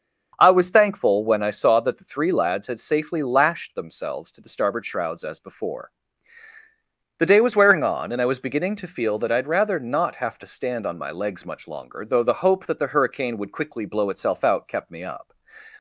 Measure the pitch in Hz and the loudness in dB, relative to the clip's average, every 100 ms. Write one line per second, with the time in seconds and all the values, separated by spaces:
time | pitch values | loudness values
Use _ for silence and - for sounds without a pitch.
0 | _ _ _ - 180 185 180 220 208 202 | _ _ _ 4 6 6 6 4 4 2
1 | 113 101 110 107 104 - 131 117 123 - | 2 2 2 2 2 2 4 4 2 -6
2 | - 135 165 143 85 95 - 117 - 151 | -12 -4 0 0 0 -2 -6 -8 -2 -2
3 | 156 170 135 131 151 165 - - 82 - | -2 -4 0 2 2 0 -10 -12 -10 -8
4 | 80 64 - - - - 104 110 - 101 | -6 -8 -12 -18 -12 -2 -2 -2 -6 -6
5 | 82 85 78 80 82 - 98 65 - _ | -6 -6 -10 -12 -16 -8 -8 -8 -14 _
6 | _ _ _ - - - _ _ _ _ | _ _ _ -20 -20 -20 _ _ _ _
7 | _ _ 165 202 240 208 202 180 120 73 | _ _ 4 6 6 6 6 6 2 -2
8 | 85 123 123 131 127 143 180 208 175 - | -4 -2 -2 -2 -4 -4 -4 -6 -10 -4
9 | 110 104 113 117 139 175 208 175 120 143 | -2 0 0 -2 0 0 0 -2 -2 -2
10 | 170 - 120 - - - 127 120 98 85 | -2 -4 -6 -6 -12 -6 -4 -2 -4 -6
11 | 71 85 104 87 87 76 - 73 62 76 | -8 -4 -6 -6 -12 -12 -10 -12 -12 -14
12 | 107 123 120 113 185 190 - 156 135 147 | -2 0 2 2 2 0 -2 -4 0 2
13 | 127 - 127 110 101 - 151 120 101 107 | 0 -2 -6 -4 -6 -6 -6 -6 -6 -2
14 | 101 92 110 90 131 98 - 101 _ 82 | -2 -2 -4 0 2 0 -2 -8 _ -12
15 | 90 65 - _ _ - - - | -10 -10 -16 _ _ -20 -20 -20